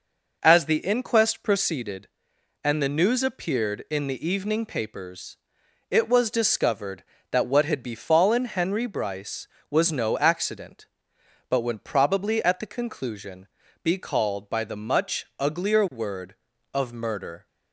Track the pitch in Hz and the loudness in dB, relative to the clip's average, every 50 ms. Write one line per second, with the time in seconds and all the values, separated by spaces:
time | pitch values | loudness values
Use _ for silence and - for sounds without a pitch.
0 | _ _ _ _ _ _ _ _ - 156 170 175 151 147 156 151 - 180 214 247 | _ _ _ _ _ _ _ _ 6 8 8 8 6 2 -2 0 0 -2 -2 -2
1 | 240 - - 220 220 220 - - _ - 202 190 - - 165 131 117 107 98 95 | -2 2 4 4 4 4 -2 -4 _ 0 0 0 0 -4 -4 -4 -4 -6 -8 -8
2 | 101 _ _ _ _ _ _ _ _ _ _ _ - 147 151 151 143 139 143 151 | -12 _ _ _ _ _ _ _ _ _ _ _ -2 0 0 2 0 0 2 2
3 | 170 214 254 233 262 262 - - - 175 139 120 110 104 104 110 - _ 156 147 | 2 2 2 0 -2 -4 -4 -4 -4 -2 0 0 0 -2 -4 -6 -6 _ -4 -4
4 | 147 135 135 - 139 165 190 196 185 208 214 220 226 - - 147 110 107 - 101 | -2 -4 -6 -4 -2 -4 -4 -2 -2 -2 -2 -2 -4 -4 -4 -6 -6 -6 -8 -12
5 | 92 90 92 - - - - _ _ _ _ _ _ _ _ _ _ _ 175 214 | -12 -12 -12 -14 -16 -16 -18 _ _ _ _ _ _ _ _ _ _ _ 0 0
6 | 226 214 240 247 240 214 - 233 214 - - - - 123 110 98 107 98 95 90 | 2 4 2 2 2 2 -2 -2 0 0 0 2 0 0 0 -2 -6 -8 -8 -10
7 | _ _ _ _ _ _ - 127 113 123 131 143 147 147 160 139 117 123 117 - | _ _ _ _ _ _ 0 0 2 4 4 2 4 2 -2 -4 -4 -8 -10 -10
8 | - - 160 165 180 202 226 247 254 226 - 190 175 185 202 220 247 233 190 139 | 0 2 4 4 6 4 2 0 -2 -2 -2 -2 -2 0 -2 -2 -4 -4 -4 -4
9 | 113 101 95 95 101 - - - - _ _ _ _ _ 143 156 170 - 156 131 | -4 -4 -4 -6 -8 -10 -12 -12 -14 _ _ _ _ _ 2 2 2 2 0 0
10 | 113 110 120 120 143 160 175 - - - 117 92 90 - - - - _ _ _ | 0 0 0 4 4 4 4 2 -4 -8 -6 -10 -12 -16 -16 -20 -20 _ _ _
11 | _ _ _ _ _ _ _ _ _ _ 131 123 117 120 117 104 _ - - 139 | _ _ _ _ _ _ _ _ _ _ 0 0 0 0 -4 -4 _ 0 2 2
12 | 135 147 190 196 185 208 220 226 - 175 185 - - - - - 240 233 - - | 4 4 2 0 0 0 0 2 2 0 0 0 -6 -8 -6 -6 -6 -6 -6 -6
13 | 139 120 107 98 101 98 92 92 95 _ _ _ _ _ _ _ _ 160 185 185 | -6 -6 -6 -6 -10 -12 -12 -14 -16 _ _ _ _ _ _ _ _ -2 -2 -2
14 | - - 151 123 110 104 101 101 104 _ 117 113 113 104 110 104 107 113 135 175 | -4 -2 0 0 0 0 -2 -4 -4 _ -4 -4 -2 -4 -6 -8 -2 0 0 0
15 | 202 - - - - _ _ - 139 151 156 170 185 208 214 214 208 170 135 113 | 0 -2 -8 -8 -8 _ _ -2 -2 -2 -2 -2 -2 2 2 2 2 0 -2 -4
16 | 113 104 98 92 92 92 - _ _ _ _ _ _ _ - 139 135 120 120 117 | -4 -4 -4 -6 -8 -12 -16 _ _ _ _ _ _ _ -4 -4 -4 -2 -4 -4
17 | 117 113 107 98 92 87 82 87 _ _ _ _ _ _ | -4 -2 -2 -4 -6 -10 -12 -12 _ _ _ _ _ _